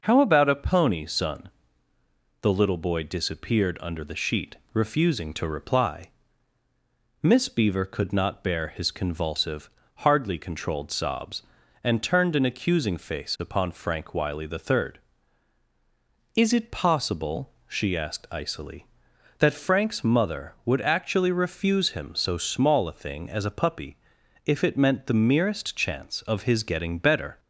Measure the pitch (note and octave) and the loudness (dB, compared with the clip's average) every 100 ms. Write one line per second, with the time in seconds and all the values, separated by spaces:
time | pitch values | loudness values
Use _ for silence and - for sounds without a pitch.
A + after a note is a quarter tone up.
0 | - B3+ B3+ D3+ C#3+ C#3 - F#3 D3 E2 | 6 6 8 6 6 2 2 4 4 2
1 | D2+ - E2 C#2+ - _ _ _ _ _ | -2 -2 -2 -4 -12 _ _ _ _ _
2 | _ _ _ _ G#2+ F#2+ G2+ F2 F2 E2+ | _ _ _ _ 2 4 2 2 -2 -2
3 | D#2 F2 - D#2+ - A2+ F#2+ E2+ E2+ D#2+ | -4 -6 -6 -8 0 2 2 -2 -6 -8
4 | D2+ D#2 - G#2 - - _ A2 A2 D3 | -8 -6 -2 -4 -4 -16 _ -2 0 0
5 | E3+ C3+ D#2+ - E2 D2+ - B2+ G#2+ D#2+ | 0 0 -6 -4 -4 -6 0 0 0 -4
6 | - _ _ _ _ _ _ _ _ _ | -18 _ _ _ _ _ _ _ _ _
7 | _ _ D#3 B3 - - G#2+ F#2+ F#2+ - | _ _ 4 4 2 0 2 2 -4 -2
8 | F#2+ G2+ F#2+ - F#2+ E2+ D#2+ - F2 - | 0 0 0 -2 -2 -2 -4 -4 -6 -2
9 | F#2 E2 E2 D2+ - D2+ - _ _ - | -4 -2 -2 -2 -4 -4 -12 _ _ 0
10 | D3 D3 A2 E2+ - D#2+ - D2+ D2 - | 2 2 0 -6 -6 -6 -4 -4 -4 -4
11 | D2+ C2 C2+ - _ _ _ _ B2 A#2 | -4 -4 -8 -14 _ _ _ _ -2 0
12 | - F3+ F3+ D3+ C3 - - F3 B2+ E2+ | 2 2 2 2 0 0 0 2 2 -4
13 | - D2+ - - F2 G2+ F2+ - - D#2+ | -4 -8 -6 -8 -2 0 0 -4 -4 -4
14 | - E2+ D2 D2+ D#2 E2 - B2+ C#2 - | -4 -4 -2 -4 -6 -8 0 0 0 -10
15 | _ _ _ _ _ _ _ _ _ _ | _ _ _ _ _ _ _ _ _ _
16 | _ _ _ - A3+ A#3+ A3+ - F3+ D#3 | _ _ _ 2 4 2 0 0 2 2
17 | - E2 D#2 D#2+ C3 _ _ - G2+ E2+ | 0 -4 -2 -4 -8 _ _ -2 0 0
18 | D2+ - - D#2+ D2 - D2+ D#2 - _ | -4 -8 -10 -8 -6 -8 -10 -14 -18 _
19 | _ _ _ _ D3+ - - F#3+ A3 - | _ _ _ _ 0 0 0 0 0 -2
20 | A2+ A#2+ G2 D2 C#2 - - B2+ B2 F3 | 2 2 2 -4 -10 -8 -2 0 0 -2
21 | - F#3+ F3+ F3+ F3+ - F#3+ G3 E3+ - | -2 0 0 0 -2 -2 0 2 0 -4
22 | C#2+ - - E2+ - - C#3+ C#3+ E2+ - | -8 -4 -2 -2 -2 2 2 2 0 -6
23 | C#2+ D2 E2+ G#2 G2+ - E3+ - C#2 - | -10 -8 -6 -4 -4 -2 -2 -2 -14 -14
24 | _ _ _ _ - D3 F3 - C3+ C3+ | _ _ _ _ -2 0 0 4 2 2
25 | - A2+ A2+ D3 G3 G#3 - - - C#2 | 0 4 4 4 2 -4 -8 -4 -4 -4
26 | - - - G#2+ - A2+ A2 E2 E2+ E2+ | -8 -10 -4 -2 0 0 0 -4 -2 0
27 | C#3+ D3+ C#3+ - | 2 2 -4 -12